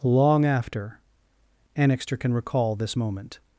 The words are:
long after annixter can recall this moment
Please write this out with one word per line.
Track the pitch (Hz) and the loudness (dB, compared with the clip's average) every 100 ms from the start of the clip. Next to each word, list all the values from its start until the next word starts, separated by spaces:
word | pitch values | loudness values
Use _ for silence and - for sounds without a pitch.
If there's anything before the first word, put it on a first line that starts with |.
long | 127 127 143 151 | 2 4 4 4
after | 147 135 - 110 104 - _ _ _ _ _ _ _ | 2 0 -2 -8 -10 -16 _ _ _ _ _ _ _
annixter | - 143 131 - 131 | 2 2 2 -2 -4
can | 127 | -2
recall | 120 - 131 113 | -2 -2 -2 0
this | 104 110 117 | -2 -4 -2
moment | 113 98 113 - _ | -4 -6 -10 -20 _